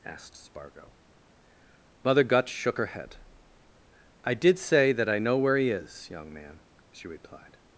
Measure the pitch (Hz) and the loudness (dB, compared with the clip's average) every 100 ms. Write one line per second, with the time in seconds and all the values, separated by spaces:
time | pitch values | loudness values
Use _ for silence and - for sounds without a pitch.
0 | - 80 - - - - 71 76 - _ | -16 -16 -20 -20 -20 -20 -18 -20 -20 _
1 | _ _ _ _ _ _ _ _ _ _ | _ _ _ _ _ _ _ _ _ _
2 | 127 135 127 127 - - 120 - 107 98 | 2 4 6 4 2 -4 -4 -2 -6 -8
3 | 69 - - - - _ _ _ _ _ | -14 -18 -20 -20 -20 _ _ _ _ _
4 | _ _ 135 120 175 180 - 151 135 117 | _ _ -6 2 2 2 2 4 4 2
5 | 110 107 113 131 135 135 127 98 80 - | 0 0 0 2 2 2 0 -2 -6 -18
6 | - 85 78 76 73 82 _ _ _ - | -16 -16 -14 -16 -18 -20 _ _ _ -18
7 | 90 80 - - - - _ | -16 -16 -18 -20 -20 -20 _